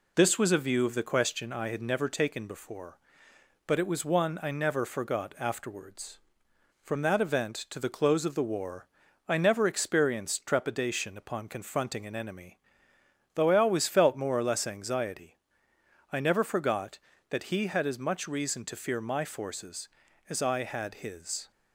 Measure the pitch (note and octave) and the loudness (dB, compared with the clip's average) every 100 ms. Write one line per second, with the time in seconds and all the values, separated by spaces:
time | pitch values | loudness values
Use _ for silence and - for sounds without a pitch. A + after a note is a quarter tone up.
0 | _ - F#3 - G3+ E3+ C3 B2+ B2 A#2+ | _ 4 6 6 4 2 2 2 2 0
1 | - C3 A#2+ - A#2 B2+ A2+ A2+ A#2 B2+ | 0 2 2 -2 -8 -6 -4 -4 -2 -2
2 | C#3+ - D3 - G#2 G2 - G2+ F2+ - | -2 0 -2 -2 -10 -14 -12 -14 -14 -18
3 | _ _ - - _ _ - D#3 F#3 E3 | _ _ -20 -20 _ _ -2 0 2 -2
4 | D3 F3 D#3+ D#3 D3+ C#3+ D3+ C#3 A#2+ - | 2 2 2 -2 -4 0 0 2 -2 -4
5 | A#2+ A#2 F#2+ - A#2+ - A#2+ G2+ F#2 - | -2 -2 -4 -4 -4 -2 -8 -12 -16 -14
6 | - - _ _ _ _ _ _ - C#3+ | -16 -16 _ _ _ _ _ _ -4 0
7 | D#3 G#3 F#3 C#3 A2 - - C3+ B2 - | 4 2 4 2 0 -6 -10 -4 -4 2
8 | D3 D#3 D#3 C#3+ A#2 G#2 F#2 F2+ - _ | 4 4 2 -2 -2 -2 -4 -10 -16 _
9 | _ _ - E3 F#3 A3 G3+ - - E3 | _ _ -2 4 4 6 2 2 2 4
10 | C#3+ A#2 G2 - - C3+ - A2+ B2 A#2 | 4 2 -4 -6 2 2 2 -2 -2 -2
11 | G#2+ G2+ - A2+ A2 A#2+ - D3 B2+ A2+ | -6 -10 -8 -8 -6 -12 -4 -4 -2 -6
12 | G#2 A2+ G#2+ F#2 F2 _ _ _ _ _ | -8 -8 -8 -12 -18 _ _ _ _ _
13 | _ _ _ - D#3+ F#3+ A3+ F3 - G3 | _ _ _ 2 6 6 6 2 4 6
14 | D#3 C3+ C3+ B2+ A#2+ A2+ A2+ G2+ G2+ B2+ | 6 4 0 2 2 0 -2 -6 -4 -4
15 | A2 F#2 E2 _ _ _ _ _ _ _ | -4 -6 -16 _ _ _ _ _ _ _
16 | _ C#3 C#3+ F3 A3 F#3+ C3+ G#2 G2+ - | _ 0 2 2 0 0 0 0 -4 -14
17 | _ _ _ B2+ - F#3 G3+ F3 C#3+ B2 | _ _ _ -6 -2 -2 0 0 -2 -2
18 | C3+ F#3 - C#3+ C#3+ B2+ G#2+ A#2+ - A#2+ | -4 -4 -4 -4 -4 -6 -8 -8 -4 -4
19 | A2+ C3+ D#3 - G2+ - F#2 E2 - _ | -2 -4 -4 -6 -8 -8 -12 -14 -16 _
20 | _ _ _ D#3 C3 B2+ A#2+ A#2+ G#2 - | _ _ _ -2 0 0 -4 -6 -6 -8
21 | A2+ F2 E2 - - _ _ | -12 -12 -8 -10 -10 _ _